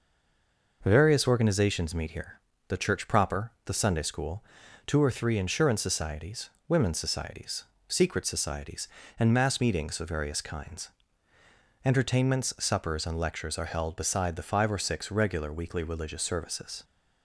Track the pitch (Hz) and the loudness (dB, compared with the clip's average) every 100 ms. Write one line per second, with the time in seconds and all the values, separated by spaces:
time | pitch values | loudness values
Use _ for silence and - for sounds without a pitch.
0 | _ _ _ _ _ _ _ _ 98 117 | _ _ _ _ _ _ _ _ 6 6
1 | 156 143 - 120 110 98 104 - 82 85 | 8 6 4 6 4 4 2 2 -2 -2
2 | 80 82 - - _ _ _ 95 - 98 | -4 -8 -12 -16 _ _ _ -4 0 -2
3 | - 110 95 92 117 _ - 98 107 82 | 2 2 2 -2 -4 _ -6 0 2 2
4 | 73 - 76 90 _ - - - - 143 | -2 -6 -6 -8 _ -20 -20 -16 0 2
5 | 143 - 117 110 92 - 156 107 92 - | 2 2 0 0 0 2 2 2 0 -2
6 | 78 76 85 113 - _ _ 165 98 78 | -4 -6 -10 -12 -14 _ _ 2 2 0
7 | - - - - - - - _ _ - | -4 -6 -8 -12 -10 -12 -12 _ _ 2
8 | 180 - - 82 - 73 - - - - | 2 2 -4 -4 -4 -6 -8 -12 -14 -14
9 | - - 113 120 131 - 123 87 76 - | -20 2 4 6 4 2 2 2 -2 -6
10 | 85 78 73 76 - 78 69 82 - _ | -4 -4 -2 -6 -6 -10 -10 -14 -14 _
11 | _ _ _ _ - _ _ _ 135 131 | _ _ _ _ -20 _ _ _ 2 2
12 | 120 127 131 131 - - - 101 82 78 | 2 2 4 2 -2 -4 -2 -2 -2 -4
13 | 85 82 80 - 80 80 82 82 80 82 | -4 -2 -2 -4 -8 -6 -4 -4 -4 -4
14 | 80 101 90 82 - 101 107 101 - 80 | -2 0 -2 -4 -2 0 2 0 -4 -4
15 | - 101 107 87 76 78 85 90 80 80 | -2 0 0 0 -4 -6 -4 -4 -4 -4
16 | 78 - - 87 80 - - - - _ | -6 -6 -2 -4 -4 -10 -10 -14 -16 _
17 | _ _ | _ _